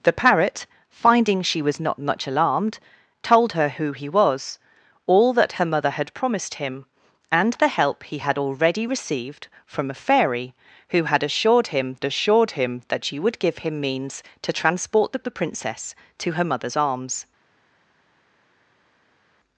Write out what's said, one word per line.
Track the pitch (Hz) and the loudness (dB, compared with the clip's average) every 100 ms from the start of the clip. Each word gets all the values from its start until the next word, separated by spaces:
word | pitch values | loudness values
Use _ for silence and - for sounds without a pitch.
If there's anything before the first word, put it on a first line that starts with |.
The | 180 | 2
parrot, | - 254 190 175 - - _ _ | 4 2 4 2 -2 -18 _ _
finding | _ 240 240 214 190 | _ 4 6 4 0
she | 175 165 | -2 -2
was | 147 143 | -2 -2
not | 160 - | -4 -2
much | 143 - | -2 -4
alarmed, | - 135 160 135 214 - _ _ _ _ | -2 0 2 0 -2 -6 _ _ _ _
told | - 233 - | 4 4 4
her | 165 147 | 0 -2
who | 131 151 | -2 -6
he | 127 143 | -6 -2
was, | 185 185 135 - - _ _ _ _ | 2 2 2 -8 -16 _ _ _ _
all | - 185 247 | 2 4 6
that | 240 - | 4 0
her | - | 0
mother | 165 156 143 | 0 0 -2
had | 143 147 | -2 -6
promised | - 262 202 - | -4 -4 -4 -6
him | - 139 131 - _ _ _ _ | -8 -8 -10 -16 _ _ _ _
and | 160 214 | 2 2
the | - 302 | 2 0
help | - 143 - | 2 0 0
he | - 147 | -10 -6
had | 143 139 | -2 -2
already | 139 135 160 180 233 | -2 2 2 2 -4
received | 262 - 139 123 147 - - _ | -6 -4 -6 -6 -14 -20 -20 _
from | - 135 | -6 -6
a | 135 | -6
Fairy | - 269 160 123 127 _ _ - _ | 2 4 4 0 -6 _ _ -20 _
who | 175 | 0
had | 156 151 | 2 2
assured | 147 - 220 240 - | 2 0 4 4 2
him | 143 131 131 | -2 -2 -4
assured | 139 - - 220 220 | -6 -2 2 4 4
him | - 123 123 _ | 0 -2 -2 _
that | 120 | -6
she | - 139 | -4 -2
would | 202 - | -4 0
give | 175 160 | -2 -2
him | 165 151 | -6 -4
means | 139 131 135 - - _ | -4 -4 -8 -12 -20 _
to | - | -6
transport | - 160 180 - 220 202 | 0 0 -2 0 0 2
the | 262 | -4
the | 247 - | -8 -6
Princess | 160 - 127 110 - - _ - | -6 -4 -8 -8 -14 -18 _ -8
to | 180 | -6
her | 160 175 | -2 -2
mother's | 127 123 151 | -2 -2 -2
arms. | 147 127 127 - - _ _ _ _ _ _ _ _ _ _ _ _ _ _ _ _ _ _ _ _ _ _ | -2 -2 -8 -10 -12 _ _ _ _ _ _ _ _ _ _ _ _ _ _ _ _ _ _ _ _ _ _